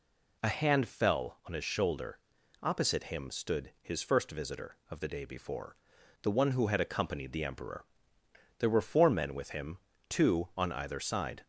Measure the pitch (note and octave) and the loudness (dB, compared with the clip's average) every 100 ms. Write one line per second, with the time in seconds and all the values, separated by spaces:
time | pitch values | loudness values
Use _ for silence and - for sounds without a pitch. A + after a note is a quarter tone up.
0 | _ _ _ _ A2 - D3+ C#3 A#2 - | _ _ _ _ -2 0 2 4 2 2
1 | G#2 D2+ B1 - - E2 - - F#2+ C#2 | 2 2 -2 -12 -8 -6 -4 2 2 2
2 | A#1 - _ _ _ _ D3 F#3 D3 D2+ | -6 -10 _ _ _ _ -4 0 0 -2
3 | - D#2+ C2 - - D#2 C2+ _ - E2+ | -4 -8 -6 -10 -4 -4 -4 _ -8 -6
4 | - C3 - D2 C#2 C2+ - - _ D#2 | 2 0 0 -8 -6 -8 -10 -14 _ -8
5 | D#2 D2+ C2 C2 - B1 - - _ _ | -6 -6 -8 -10 -6 -6 -8 -16 _ _
6 | - _ G#2+ G#2+ C#3 B2+ G#2+ G2+ E2+ - | -20 _ 0 2 2 2 2 2 0 0
7 | F2 D2 C2+ D#2 C#2+ C2 A#1 G1+ - _ | -2 -4 -6 -4 -6 -6 -8 -10 -12 _
8 | _ _ _ _ _ _ A2+ A2 - D3 | _ _ _ _ _ _ 2 4 4 6
9 | E3 F#2+ C#2+ C#2 C#2 D2+ C#2+ F#2+ _ _ | 6 6 0 -4 -6 -6 -8 -10 _ _
10 | _ - C#3+ E2+ E2+ - F2+ C2 C#2+ C#2 | _ 4 4 4 0 -2 -2 -2 -4 -6
11 | - G#2+ C#2+ A1+ | -2 -2 -4 -6